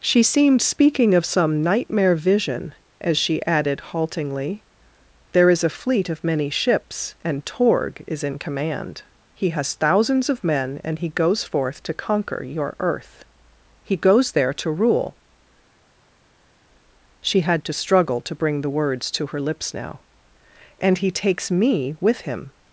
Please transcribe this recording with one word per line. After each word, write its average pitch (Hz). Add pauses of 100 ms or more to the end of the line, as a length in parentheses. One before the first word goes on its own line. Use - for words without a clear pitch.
She 233
seemed 277
speaking 277
of 175
some 156
nightmare 190
vision 160 (260)
as 160
she -
added 143 (120)
haltingly, 160 (680)
"There 180
is 170
a 165
fleet 233
of 160
many 156
ships, - (100)
and 143
Torg -
is 147
in 143
command. 143 (320)
He 190
has 156
thousands 220
of 262
men, 139
and 156
he 165
goes 170
forth 135
to 160
conquer -
your 139
Earth. - (580)
He 202
goes 196
there 135
to -
rule." 165 (2000)
She -
had 165
to 156
struggle 156
to -
bring 147
the 147
words 139
to 151
her 143
lips 151
now. - (800)
"And 185
he 190
takes 190
me 175
with 226
him!" 131 (180)